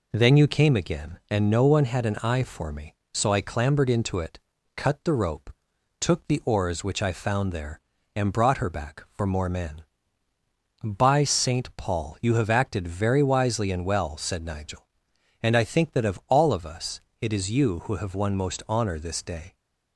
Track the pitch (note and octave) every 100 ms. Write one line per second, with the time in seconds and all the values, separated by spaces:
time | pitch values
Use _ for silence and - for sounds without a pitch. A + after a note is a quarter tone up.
0 | _ G#2 A#2+ D3 D3 - D3+ A#2 - D#2
1 | D2+ F2 _ G#2 G#2 A2+ C#3 D3+ C3+ B2+
2 | A2+ G#2 A2+ B2+ B2 - D#2 D2 D2+ _
3 | _ - A2 G2+ - A#2 B2 C#3+ C3 A#2
4 | A2+ F#2+ D#2+ - _ _ _ - - D3+
5 | - C#3 F2+ D2+ - - _ _ _ _
6 | - F3 - D3 - G#2+ F2+ E2+ G2+ -
7 | G2 E2+ - G2+ G2 F2 D2+ D#2 _ _
8 | _ G#2+ G2+ G#2 A#2+ C3+ F#2+ D#2 D2 -
9 | - - G2+ F#2+ F2+ F2+ E2 D#2 - _
10 | _ _ _ _ _ _ _ _ A2 G2
11 | B2+ D3 C#3+ - - B2 B2 - - E2+
12 | D#2 - A#2 A2+ G#2 A2+ C3+ G#2+ F2 F2
13 | A2 C#3 C#3 C3 B2+ A2+ G2 F2+ F2+ G2+
14 | D#2+ D#2 - F2+ D#2+ D#2 D2+ - _ _
15 | _ _ _ _ A2+ A#2 A2+ E3 E3 C#3
16 | A2 F#2 _ C3+ D#3+ G2 D#2+ F2 - -
17 | _ _ A2+ G#2+ F#2 B2 C3+ E2+ - G2+
18 | G2+ G2 G2+ F#2+ F#2 - - A2 A2 D#2+
19 | D#2+ - - E2 E2+ _ _ _ _